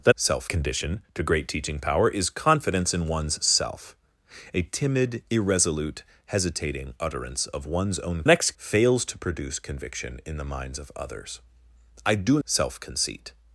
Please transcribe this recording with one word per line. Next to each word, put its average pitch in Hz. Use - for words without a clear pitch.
The 120
self -
condition 73
to 87
great 78
teaching 73
power 78
is 92
confidence 98
in 85
one's 76
self. -
A 90
timid, 131
irresolute, 87
hesitating 78
utterance 64
of 71
one's 90
own 85
next -
fails 120
to -
produce 76
conviction 64
in 78
the 73
minds 67
of 73
others. 60
I 107
do 123
self -
conceit. -